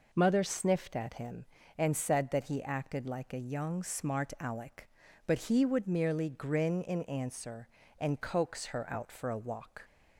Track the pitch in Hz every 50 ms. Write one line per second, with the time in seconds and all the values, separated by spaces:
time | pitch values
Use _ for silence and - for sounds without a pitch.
0 | _ _ _ 175 175 190 180 202 190 - - - - 185 185 180 - - - 120
1 | 113 113 - - 120 120 120 120 123 - - - - - - - 160 156 151 -
2 | - - 156 143 139 131 - 139 - - 147 135 - 139 139 135 131 - - 139
3 | 123 131 127 127 127 - - 127 123 123 139 143 151 160 170 180 180 - - -
4 | - 147 135 135 143 - - - 160 123 113 113 117 143 _ - - _ _ _
5 | - - - - _ - 160 - - - 226 247 277 254 262 254 202 185 180 170
6 | 160 160 156 156 160 156 131 - - 139 151 151 160 165 175 180 - - 180 170
7 | - - 139 135 131 127 - - - 120 113 113 117 _ _ _ - - _ -
8 | 156 147 143 - - - - 180 165 - - - - - - 123 117 - 127 113
9 | - - - - - 127 113 107 110 120 113 110 - - _ - - _ _ _
10 | _ _ _